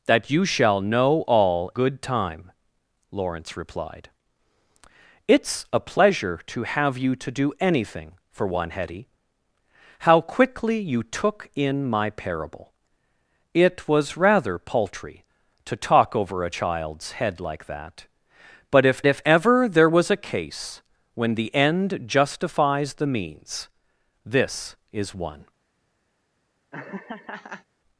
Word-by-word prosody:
"That 115 +2 +3
you 160 +7 +2
shall 100 - +3
know 125 +10 +2
all 90 -6 +3
good 130 +2 -1
time," 95 -11 -5 0.6
Lawrence 90 -5 -7
replied. - - -11 1.2
"It's - - +3
a - - +2
pleasure 110 - +2
to 120 - -7
have 140 +2 -1
you 130 0 -1
to - - -9
do 140 +1 -1
anything 105 - -2
for - - -4
one, 90 -2 -4
Hetty. - - -9 0.9
How 165 0 +7
quickly 225 +4 0
you 135 - -3
took 210 - -4
in 140 0 -1
my 105 -4 -1
parable. 90 -6 -9 0.8
It 180 0 +3
was 150 0 +1
rather 190 - +4
paltry - - -5 0.4
to - - -7
talk - - +4
over 95 -3 -3
a 85 - -5
child's 80 -3 -6
head 85 - -4
like 80 -4 -9
that, - - -14 0.6
but 135 -1 +6
if 130 -1 +4
if 140 -1 +4
ever 240 +11 +6
there 160 -5 +6
was 170 +2 +3
a 205 - 0
case - - -8 0.3
when 115 0 -1
the 110 -1 -4
end 175 +7 +1
justifies 140 - 0
the 150 - -3
means 90 - -7 0.6
this - - -2 0.2
is 100 -2 -6
one. 85 -6 -11
130 Hz, 120 wpm, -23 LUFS, 95-160 Hz, 1.2 s, How